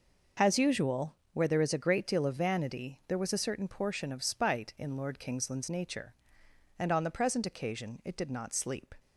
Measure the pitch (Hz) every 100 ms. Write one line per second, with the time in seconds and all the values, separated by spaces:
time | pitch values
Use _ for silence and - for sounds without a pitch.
0 | _ _ _ - 202 202 277 247 135 127
1 | 156 - _ 165 160 156 156 143 170 190
2 | - 185 143 131 175 185 139 120 127 135
3 | - 180 185 202 - 214 196 - 202 -
4 | 147 131 - - 226 123 107 - 143 135
5 | 139 135 - 127 - 131 131 175 180 -
6 | 120 _ _ - - - _ - 175 165
7 | 165 - 247 247 190 - 120 117 110 120
8 | - - 160 123 113 - 127 131 - -
9 | _